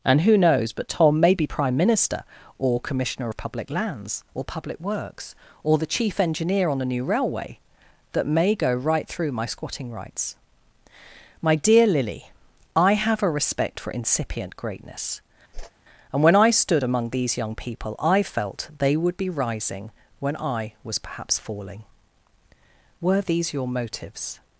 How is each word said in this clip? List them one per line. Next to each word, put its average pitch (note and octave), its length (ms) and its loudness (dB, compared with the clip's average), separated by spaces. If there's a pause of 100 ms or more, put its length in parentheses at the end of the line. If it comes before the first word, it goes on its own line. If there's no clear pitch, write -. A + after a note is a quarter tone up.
And C3 180 4
who G#3+ 160 6
knows D3 360 4
but - 160 -6
Tom D3+ 300 4
may E3+ 140 6
be D#3+ 140 0
Prime C3 300 0
Minister G#3 460 2 (340)
or B2 220 2
Commissioner B2+ 500 -4
of A2+ 100 -4
Public - 340 -8
Lands D3 640 -6
or C3+ 120 -6
Public - 360 -8
Works, E3+ 540 -6 (280)
or D#3 160 4
the D#3 80 -2
chief - 340 -2
engineer E3+ 480 2
on C3+ 120 0
a B2+ 60 -2
new B2 180 -2
railway, E3 540 -2 (540)
that - 140 0
may E3 280 4
go C#3 180 2
right D3 340 0
through D#3 260 -4
my A2+ 140 -2
squatting - 440 -8
rights? - 440 -8 (1040)
My D#3+ 140 4
dear A3 320 6
Lily, C3 380 0 (500)
I F#3 200 4
have G#3+ 280 0
a F3+ 80 2
respect - 480 -2
for - 120 -6
incipient - 680 -4
greatness, - 640 -10 (920)
and C#3+ 100 2
when E3 120 8
I G#3+ 160 6
stood D#3+ 340 2
among B2 280 0
these B2 280 -2
young A2 160 -4
people, A2 460 -8
I F#3 220 4
felt - 460 -4 (100)
they C#3 180 2
would F3 220 0
be F#3 120 -4
rising A2+ 600 -4 (300)
when C#3+ 160 -2
I A#2 380 -4 (100)
was A2 140 -6
perhaps - 400 -6
falling." G2+ 460 -10 (1160)
"Were F#3+ 220 2
these E3+ 320 -2
your C3 140 -2
motives?" - 680 -6 (220)